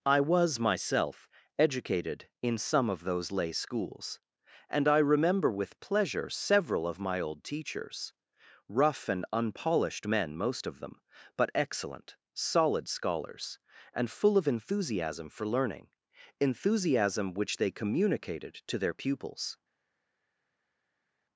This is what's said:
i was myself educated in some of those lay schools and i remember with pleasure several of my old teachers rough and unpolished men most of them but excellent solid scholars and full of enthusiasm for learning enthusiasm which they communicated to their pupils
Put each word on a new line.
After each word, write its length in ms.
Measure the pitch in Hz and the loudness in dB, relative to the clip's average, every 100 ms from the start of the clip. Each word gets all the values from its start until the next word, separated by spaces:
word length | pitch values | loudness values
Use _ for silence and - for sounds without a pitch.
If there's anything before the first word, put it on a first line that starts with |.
i 140 | 139 143 | 4 4
was 380 | 143 175 175 120 | 4 4 2 2
myself 720 | 113 95 - 131 76 - _ - _ - | 2 0 0 0 0 -4 _ -20 _ 2
educated 680 | 151 131 - 92 80 73 - _ | 2 2 -2 -2 -2 -8 -12 _
in 160 | 123 113 | -2 -2
some 320 | - 147 117 | 2 2 2
of 140 | 90 | -2
those 280 | 90 90 85 | -2 -2 -2
lay 200 | 98 82 | -2 -2
schools 680 | - - 120 90 - - - _ _ _ - _ | -4 -4 -4 -4 -8 -14 -14 _ _ _ -20 _
and 200 | 147 147 | 0 4
i 100 | 151 | 4
remember 540 | 143 147 165 190 147 | 6 4 4 2 2
with 280 | 101 98 - | 0 -4 -6
pleasure 480 | - 202 180 95 71 | -2 0 0 -2 -4
several 600 | - - 202 151 92 82 | -8 2 2 4 0 0
of 100 | 82 | -2
my 220 | 95 92 | -2 -2
old 240 | 80 78 | -2 -6
teachers 680 | - 151 151 - - - - _ _ _ - - - | -8 -8 -6 -8 -8 -10 -12 _ _ _ -20 -20 -4
rough 400 | 107 151 139 - | 2 2 2 -2
and 200 | 92 - | -2 -2
unpolished 760 | 113 113 - 160 165 87 - 104 | -2 -2 -2 0 2 0 -2 -2
men 280 | 107 82 | 0 0
most 300 | 78 107 131 | -2 -4 -2
of 140 | 90 69 | -8 -8
them 220 | 71 - _ - - - | -12 -12 _ -20 -12 -2
but 140 | - | 0
excellent 640 | - - - 76 67 - - _ | 0 -2 -6 -8 -10 -16 -20 _
solid 540 | - - 170 160 92 69 | -10 0 4 4 2 -2
scholars 720 | - 101 85 - - - - _ - - | -4 -2 -2 -4 -12 -14 -14 _ -20 -10
and 160 | - 120 | -4 -4
full 300 | - 208 202 | 2 4 6
of 80 | 147 | 2
enthusiasm 800 | 117 - 208 160 101 80 76 80 | -2 -2 -4 0 -2 -2 -4 -10
for 160 | - | -6
learning 460 | 107 123 127 76 - _ _ - - _ | -2 0 0 -4 -14 _ _ -20 -20 _
enthusiasm 960 | 143 120 202 220 180 123 101 110 98 | 0 2 2 2 4 4 4 2 -2
which 220 | 90 104 - | -2 -4 0
they 120 | 101 | -2
communicated 920 | - 104 131 202 143 - 80 78 - | 0 -2 2 2 0 -4 -8 -8 -14
to 140 | - 110 | -8 -2
their 160 | 92 | -2
pupils 640 | - 135 139 - - - - _ _ _ _ _ _ _ _ _ _ _ _ _ _ _ _ _ | -2 -4 -4 -6 -8 -10 -10 _ _ _ _ _ _ _ _ _ _ _ _ _ _ _ _ _